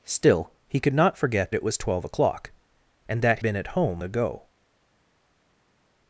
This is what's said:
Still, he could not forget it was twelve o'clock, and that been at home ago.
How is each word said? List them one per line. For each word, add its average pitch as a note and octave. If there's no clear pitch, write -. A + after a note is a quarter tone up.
Still, F#2
he C#3
could C#3
not D#3
forget A2
it -
was G#2+
twelve F2+
o'clock, -
and A2+
that A#2
been G#2+
at F#2+
home F#2+
ago. G2